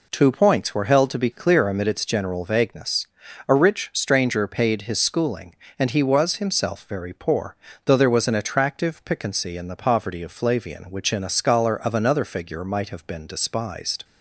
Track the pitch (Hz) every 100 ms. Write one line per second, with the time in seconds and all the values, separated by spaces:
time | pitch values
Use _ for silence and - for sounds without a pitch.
0 | _ - 139 123 202 123 - 104 98 139
1 | 135 123 123 - 175 170 101 98 101 101
2 | - 110 95 90 90 110 117 80 - -
3 | - _ - - - 139 180 208 - -
4 | - 135 127 110 101 - 117 107 104 107
5 | - 165 156 87 87 _ - - 131 143
6 | 135 139 175 - 202 - 92 98 - 98
7 | 87 - - 127 90 _ - - - 131
8 | 131 120 123 107 - - 139 - 170 156
9 | - 160 107 - 90 87 87 92 - 117
10 | 98 87 82 - 120 120 87 85 87 95
11 | - 104 95 - - 117 113 110 117 110
12 | 113 147 113 95 85 80 95 101 98 90
13 | - 85 78 87 - 113 113 85 82 -
14 | - _